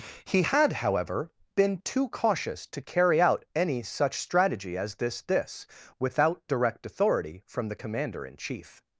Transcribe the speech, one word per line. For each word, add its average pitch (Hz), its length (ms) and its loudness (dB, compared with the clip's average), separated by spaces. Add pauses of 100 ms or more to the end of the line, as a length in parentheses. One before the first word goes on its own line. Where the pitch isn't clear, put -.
(240)
He 185 160 2
had, 269 320 4
however, 98 580 0 (260)
been 196 260 2
too 262 260 -2
cautious - 580 -2
to - 140 -10
carry 175 400 2
out 147 240 4 (120)
any 151 260 0
such - 380 -2
strategy 110 580 0
as 104 160 -6
this - 280 -4
this, - 440 -2 (320)
without 151 480 0
direct 120 400 0
authority 98 640 0
from 113 200 -4
the 104 140 -6
Commander 107 460 -6
in 65 100 -16
Chief. - 460 -12 (180)